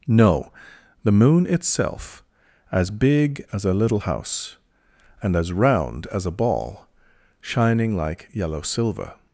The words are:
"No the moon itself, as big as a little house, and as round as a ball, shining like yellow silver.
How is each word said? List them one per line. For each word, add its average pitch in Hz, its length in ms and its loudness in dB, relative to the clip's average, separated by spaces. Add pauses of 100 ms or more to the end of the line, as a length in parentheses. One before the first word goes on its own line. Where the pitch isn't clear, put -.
"No 110 440 4 (520)
the 110 80 2
moon 139 360 6
itself, - 760 -4 (480)
as 92 200 0
big 143 600 0
as 101 120 -6
a 95 80 2
little 110 280 0
house, - 580 -8 (640)
and 95 140 0
as 85 180 -2
round 87 540 0
as 98 180 -6
a 87 60 -4
ball, 92 560 -6 (540)
shining 113 540 0
like 80 380 -6
yellow 80 300 -4
silver. 107 520 -6 (180)